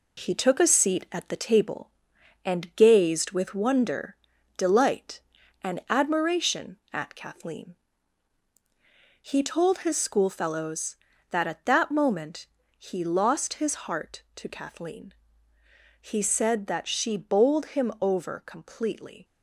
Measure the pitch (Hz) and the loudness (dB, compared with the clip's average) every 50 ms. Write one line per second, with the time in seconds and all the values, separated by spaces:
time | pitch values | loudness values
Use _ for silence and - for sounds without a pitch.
0 | _ _ _ - - - 180 - - 254 262 - 349 320 - - - 196 185 170 | _ _ _ -10 -6 -4 -4 2 2 2 4 4 4 4 6 4 4 2 0 -2
1 | - _ - 175 - _ 170 - - - 226 214 - - - - - _ _ _ | -4 _ -10 -12 -8 _ -8 -8 0 4 4 4 4 2 -6 -10 -12 _ _ _
2 | _ _ _ _ _ - _ _ _ 190 180 175 165 - _ - 220 226 226 202 | _ _ _ _ _ -20 _ _ _ -4 -4 -4 -4 -10 _ 6 8 10 10 8
3 | 180 165 165 160 - - 190 185 190 - - 196 202 247 269 262 240 190 143 - | 6 4 0 -2 -4 -4 -4 -4 -4 -4 -4 -2 -2 0 2 2 0 0 -2 -6
4 | - - - _ _ _ _ _ _ _ _ - 190 180 190 226 269 240 - - | -8 -12 -16 _ _ _ _ _ _ _ _ -2 0 4 4 4 4 2 0 -4
5 | _ - - - _ _ _ _ _ _ _ _ - 190 180 - - - 220 254 | _ -20 -20 -20 _ _ _ _ _ _ _ _ -8 -8 -8 -8 -4 -2 0 0
6 | 285 285 311 311 311 330 349 339 311 - - 156 - - 190 _ _ _ - - | 0 0 0 0 0 0 -2 -2 -2 -4 -4 -6 -10 -14 -18 _ _ _ -10 -10
7 | - - - - - 151 156 - - 170 156 - - 175 175 _ _ _ _ _ | -10 -10 -14 -16 -16 -16 -16 -14 -12 -12 -12 -12 -14 -18 -20 _ _ _ _ _
8 | _ _ _ _ _ _ _ _ _ _ _ _ _ _ _ _ _ _ _ _ | _ _ _ _ _ _ _ _ _ _ _ _ _ _ _ _ _ _ _ _
9 | _ _ _ _ _ - - 277 277 - - 311 349 370 370 - - 339 302 - | _ _ _ _ _ -2 0 0 0 0 0 2 2 2 2 0 -2 -4 -2 -2
10 | - - - 208 190 190 - - 185 160 156 160 160 156 160 - - - - _ | -6 -2 0 2 0 0 0 -4 -4 -4 -4 -4 -6 -6 -8 -8 -10 -10 -12 _
11 | _ _ _ _ _ _ - 175 170 170 160 _ _ - 254 311 311 - 294 302 | _ _ _ _ _ _ -2 -2 -2 -2 -4 _ _ 2 4 4 4 2 2 2
12 | 294 269 202 165 156 151 170 - - _ _ _ _ _ _ _ - - - 185 | 2 2 2 0 -6 -10 -14 -16 -18 _ _ _ _ _ _ _ -16 -10 -8 -6
13 | 170 170 170 185 202 226 277 - - - - - 302 294 - - - - 175 156 | -4 0 2 2 4 2 2 0 -2 -6 -4 -2 -2 -2 -2 -6 -6 -6 -6 -6
14 | - - - - _ _ _ - - - - - - - - - - - - 180 | -6 -10 -18 -20 _ _ _ -14 -14 -14 -12 -12 -14 -14 -12 -12 -12 -12 -12 -14
15 | 185 196 _ _ _ _ _ _ _ _ _ _ _ _ _ _ _ _ _ _ | -18 -20 _ _ _ _ _ _ _ _ _ _ _ _ _ _ _ _ _ _
16 | _ - - 214 196 - - - 226 220 233 214 202 - 175 165 - - - - | _ -4 -4 -2 0 0 0 0 2 0 0 -2 -2 -6 -6 -6 -4 -6 -6 -4
17 | - 233 214 190 - _ 196 202 226 277 294 311 285 - - 294 254 220 - - | -4 -4 -4 -6 -2 _ 4 6 6 6 4 0 -2 -2 -2 -2 -2 -2 -2 -2
18 | 190 196 190 185 - - - 202 _ - - 165 156 - - - 226 214 - - | -2 0 0 -2 -4 -8 -12 -12 _ -16 -18 -18 -18 -20 -10 -6 -4 -4 -4 -6
19 | - - - - 185 _ _ _ | -12 -18 -18 -20 -20 _ _ _